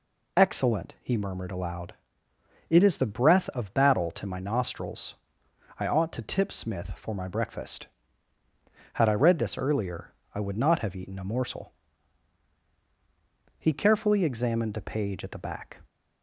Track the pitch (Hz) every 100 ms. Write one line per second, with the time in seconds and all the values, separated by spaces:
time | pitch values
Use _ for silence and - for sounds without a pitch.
0 | _ _ _ - 190 - 127 104 - -
1 | - 117 98 92 92 92 87 87 87 -
2 | _ _ _ _ _ _ _ 170 196 -
3 | 117 107 135 185 - 127 104 - 139 110
4 | 85 - 101 92 95 117 127 - 92 -
5 | - - _ _ _ _ _ - 98 135
6 | 165 - 107 - 196 - 120 92 - -
7 | - 101 92 107 117 - - - - _
8 | _ _ _ _ _ _ _ _ - -
9 | 110 107 151 170 110 - 135 143 92 85
10 | - _ _ 104 101 101 143 165 - 95
11 | 90 95 95 120 127 - - _ _ _
12 | _ _ _ _ _ _ _ _ _ _
13 | _ _ _ _ _ _ 160 143 208 214
14 | 208 208 165 117 120 117 113 104 - 113
15 | 101 95 - 90 90 85 - - - _
16 | _ _